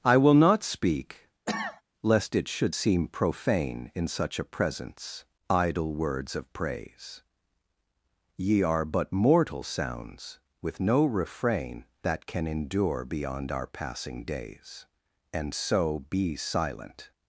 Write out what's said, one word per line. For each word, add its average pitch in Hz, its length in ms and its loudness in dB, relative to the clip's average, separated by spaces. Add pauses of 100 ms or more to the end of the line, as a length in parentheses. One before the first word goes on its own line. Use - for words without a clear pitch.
I 123 140 8
will 143 160 10
not 170 300 8
speak, - 640 -2 (720)
lest 110 320 2
it 90 140 0
should - 260 -2
seem 87 380 2
profane 73 840 -2
In 85 140 -2
such - 320 -4
a 85 60 -4
presence; - 800 -6 (240)
idle 85 440 0
words 71 400 -4
of - 200 -8
praise - 720 -10 (1120)
Ye 98 260 2
are 80 220 2
but 78 260 -2
mortal 107 520 2
sounds, 60 760 -8 (220)
with 80 180 -6
no 120 260 4
refrain 87 840 -2 (160)
That 82 220 -2
can 82 220 -4
endure 78 560 -2
beyond 67 480 -4
our 65 160 -4
passing 62 560 -10
days, 58 640 -10 (480)
And 76 200 -4
so 78 560 0
be 92 280 0
silent! 64 760 -6 (180)